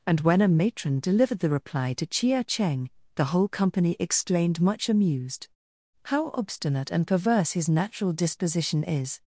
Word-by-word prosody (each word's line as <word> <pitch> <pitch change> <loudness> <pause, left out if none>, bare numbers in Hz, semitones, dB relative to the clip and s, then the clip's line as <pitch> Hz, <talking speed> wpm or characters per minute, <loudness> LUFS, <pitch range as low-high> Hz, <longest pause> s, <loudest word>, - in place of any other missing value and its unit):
and 165 -4 +2
when 170 +5 +5
a 210 - +5
matron 170 - +1
delivered 215 - +2
the 170 -2 0
reply 135 -3 -3
to 160 +5 -5
Chia 250 +7 +1
Cheng; 145 - -2 0.3
the 155 - +1
whole 180 +7 +2
company 185 -3 0
exclaimed 170 -1 +1
much 200 +6 +1
amused: 150 - 0 0.6
"How 300 +2 -1
obstinate 155 - -4
and 170 0 0
perverse 190 0 +2
his 170 -2 -2
natural 185 +3 0
disposition 165 -1 -1
is!" 140 -4 -4
175 Hz, 155 wpm, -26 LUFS, 155-200 Hz, 0.6 s, when